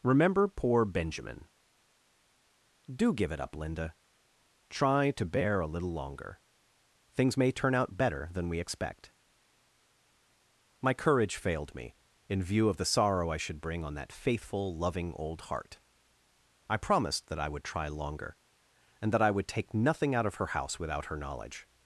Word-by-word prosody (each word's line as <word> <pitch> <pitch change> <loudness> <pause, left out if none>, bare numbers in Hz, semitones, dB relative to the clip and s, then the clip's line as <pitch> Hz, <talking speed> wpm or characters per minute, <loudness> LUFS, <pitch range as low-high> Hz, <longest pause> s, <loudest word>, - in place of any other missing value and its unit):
Remember 175 +10 +6
poor 120 - +3
Benjamin. 85 -7 -4 1.5
Do 230 - +4
give - - 0
it 80 - -5
up, 70 - -7
Linda. 80 +1 -6 0.8
Try 140 0 +4
to - - -3
bear 100 +4 +2
a 85 - -1
little 85 +3 -4
longer. 70 -4 -9 0.7
Things 130 0 +3
may 130 -1 +5
turn 130 -1 +2
out 125 -7 +1
better 70 +2 +1
than 90 -2 -3
we 85 0 -2
expect." 85 - -6 1.7
My - - +3
courage - - +4
failed 75 -4 -3
me, - - -11 0.3
in 100 -1 -1
view 105 +4 +3
of 105 - +2
the 95 - -2
sorrow 90 -4 +4
I 80 - -2
should 75 -2 -5
bring 80 +1 -5
on 75 -1 -7
that 70 -3 -10
faithful, 100 -6 -2
loving 85 0 -2
old 80 +1 -7
heart. - - -7 0.9
I - - +1
promised - - +2
that 80 - -6
I 75 0 -1
would 75 -1 -8
try 75 - -4
longer, 75 0 -7 0.6
and 110 0 0
that 115 0 +4
I 110 - +8
would 100 -2 0
take - - -4
nothing 140 +4 +3
out 115 -1 +3
of 100 -4 -2
her - - -2
house - - -3
without - - -4
her 80 - -6
knowledge. 70 -3 -9
90 Hz, 165 wpm, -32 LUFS, 80-115 Hz, 1.7 s, I